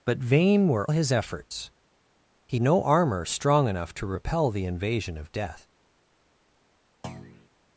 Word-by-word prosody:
But 120 Hz, -1 st, 0 dB
vain 180 Hz, +11 st, +4 dB
were -, -, 0 dB
his 155 Hz, -3 st, +1 dB
efforts. 120 Hz, -4 st, -4 dB, 0.8 s
He 125 Hz, -, -3 dB
no 155 Hz, +11 st, +4 dB
armor 145 Hz, -, +2 dB
strong 145 Hz, -, +3 dB
enough 85 Hz, -4 st, -6 dB
to -, -, -7 dB
repel 140 Hz, -, -2 dB
the 100 Hz, -4 st, -5 dB
invasion 95 Hz, 0 st, -4 dB
of 75 Hz, +1 st, -15 dB
death. -, -, -8 dB
120 Hz, 125 wpm, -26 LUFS, 95-150 Hz, 0.8 s, vain